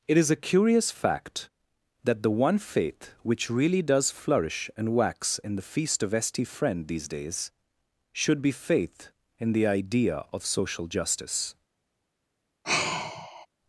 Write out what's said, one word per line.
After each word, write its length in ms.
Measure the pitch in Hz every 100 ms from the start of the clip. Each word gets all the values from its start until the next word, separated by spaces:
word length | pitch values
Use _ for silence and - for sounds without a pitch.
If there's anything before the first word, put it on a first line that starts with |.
| -
It 100 | 156
is 140 | 151
a 40 |
curious 560 | 156 - 185 220 233 -
fact 580 | - 101 76 - - - _ _ _ _ _
that 200 | 123 110
the 80 | 110
one 260 | 107 139 202
faith 560 | - 117 78 - - -
which 300 | 110 117 -
really 320 | 120 156 185
does 260 | 151 139 139
flourish 640 | - - 135 80 - -
and 200 | - 110
wax 440 | 117 104 - - -
in 140 | 95 101
THE 40 |
FEAST 400 | - - 156 -
OF 140 | 104
S 160 | 110 107
T 120 | -
FRIEND 440 | 123 - 143 90 78
these 200 | 82
days 460 | 71 73 73 - - _ _ _ _ _ _
should 280 | - - 147
be 120 | 139
faith 580 | 127 - 160 85 - - _ _ _
in 120 | 113
the 160 | 110 107
idea 560 | 98 95 120 107 73 -
of 140 | -
social 420 | - - 95 - 85
justice. 680 | 92 82 - - - - - _ _ _ _ _ _ _ _ _ _ - - - - - - - - - _